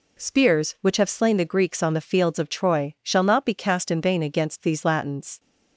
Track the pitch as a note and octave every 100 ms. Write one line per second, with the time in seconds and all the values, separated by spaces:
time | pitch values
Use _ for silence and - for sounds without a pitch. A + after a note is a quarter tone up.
0 | _ _ - C4+ B3+ D#3 D3+ - F#3+ G3+
1 | G3 - A3+ G#3 E3 F#3 F#3 - D#3+ D#3
2 | - F#3 F3 D#3+ D#3+ - F#3 D#3 C#3+ -
3 | - F#3+ F#3+ A#3+ - G3+ G#3 F3+ - E3
4 | F#3 F3+ D3+ D#3+ D#3 - E3+ D#3 E3+ D#3
5 | - C#3 - - _ _ _